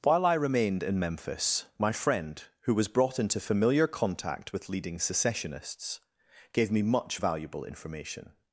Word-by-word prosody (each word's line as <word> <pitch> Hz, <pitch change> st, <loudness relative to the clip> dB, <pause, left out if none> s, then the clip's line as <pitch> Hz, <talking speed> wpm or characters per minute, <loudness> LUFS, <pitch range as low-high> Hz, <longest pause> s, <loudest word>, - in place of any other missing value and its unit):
While 165 Hz, +5 st, +5 dB
I 175 Hz, -, +7 dB
remained 125 Hz, -, +2 dB
in 95 Hz, -, -1 dB
Memphis, 85 Hz, -3 st, 0 dB
my -, -, +2 dB
friend, 75 Hz, -1 st, -1 dB, 0.2 s
who 120 Hz, -, +2 dB
was 110 Hz, -1 st, +2 dB
brought 130 Hz, +4 st, +2 dB
into 105 Hz, -1 st, +2 dB
familiar 120 Hz, +9 st, +4 dB
contact 115 Hz, -, -3 dB
with -, -, -6 dB
leading 95 Hz, -3 st, -5 dB
Secessionists, 85 Hz, -, -1 dB, 0.5 s
gave 115 Hz, -3 st, +2 dB
me 110 Hz, -1 st, +3 dB
much 115 Hz, +4 st, +1 dB
valuable 80 Hz, -3 st, -3 dB
information. 80 Hz, -2 st, -10 dB
105 Hz, 150 wpm, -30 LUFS, 90-125 Hz, 0.5 s, I